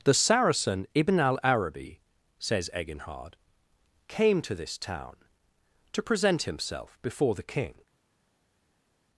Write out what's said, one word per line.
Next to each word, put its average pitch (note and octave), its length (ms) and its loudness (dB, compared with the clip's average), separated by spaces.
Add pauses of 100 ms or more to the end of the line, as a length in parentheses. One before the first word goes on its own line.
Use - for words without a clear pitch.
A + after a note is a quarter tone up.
"The C#3 120 6
Saracen E3 800 2
Ibn E3 240 4
al C3 240 2
Arabi," F2 560 0 (400)
says F#2 340 -2
Eginhard, D2+ 640 -10 (720)
"came G#3 340 4
to - 140 -6
this E2 220 -10
town, C#2+ 400 -10 (760)
to - 80 -2
present G3 420 2
himself - 580 -8
before A#2+ 340 0
the - 80 -10
king. F#2 380 -8 (1400)